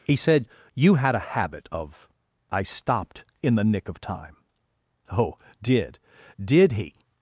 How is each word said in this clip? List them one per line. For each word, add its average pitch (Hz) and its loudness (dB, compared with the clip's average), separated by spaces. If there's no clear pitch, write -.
He 143 2
said 147 2
you 170 6
had 131 2
a 107 -2
habit 80 -6
of" 80 -10
I 98 -2
stopped - -6
in 123 2
the 104 2
nick 107 0
of 87 -12
time. 85 -12
"Oh, 95 -2
did, 110 -2
did 147 4
he?" 87 -8